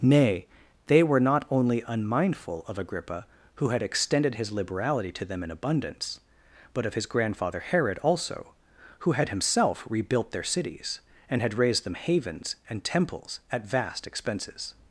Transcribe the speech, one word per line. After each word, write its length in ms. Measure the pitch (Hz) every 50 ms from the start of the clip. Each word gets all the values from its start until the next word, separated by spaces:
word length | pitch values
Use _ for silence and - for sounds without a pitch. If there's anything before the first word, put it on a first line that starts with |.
Nay, 460 | 123 127 135 147 135 110 95 87 - _ - - - _ _ _ _
they 160 | - 143 160 170
were 160 | 156 143 131
not 260 | 127 131 143 147 - -
only 340 | 139 131 127 123 120 117 -
unmindful 760 | - 117 113 107 107 117 135 185 196 151 - - - 87 82 -
of 120 | - 101 98
Agrippa, 480 | 92 - 101 87 - - 85 87 - _ - _ _ _ _
who 140 | - 147 117
had 140 | 123 120 110
extended 520 | - - - - - 143 143 147 139 117
his 160 | 113 113 104
liberality 600 | 104 104 95 - 95 92 107 139 151 123 98 90
to 140 | 90 - 98
them 180 | 90 95 90 87
in 80 | 82
abundance, 680 | 80 80 - 131 160 147 101 76 - - - - - - _ _ _ _ _ _ - - - - _
but 120 | 131 113
of 100 | 104 -
his 100 | 117 104
grandfather 540 | - - 120 113 110 104 - 95 90 87 87
Herod 400 | - - - 180 143 104 92 -
also, 540 | - 151 175 165 - - - - - - _ _ _ _ _ - - - - _
who 120 | - 180
had 180 | 151 - 131 -
himself 560 | 104 95 - - - 233 226 127 85 - - -
rebuilt 420 | 110 110 104 - 127 120 110 -
their 120 | - 92 85
cities, 580 | - - 185 156 - 78 - - - - - _ _ _ - _ -
and 120 | 139 117
had 120 | 117 113 104
raised 300 | 113 123 123 110 - -
them 100 | 95 87
havens 640 | - - - 170 175 - 90 78 78 - - - _ _ -
and 140 | 113 101 -
temples 560 | - - 175 180 - - - - - - - _ _
at 140 | - 123 107
vast 420 | 98 131 127 113 90 - - -
expenses. 680 | - - - - 123 107 95 - - - - - - - _ - _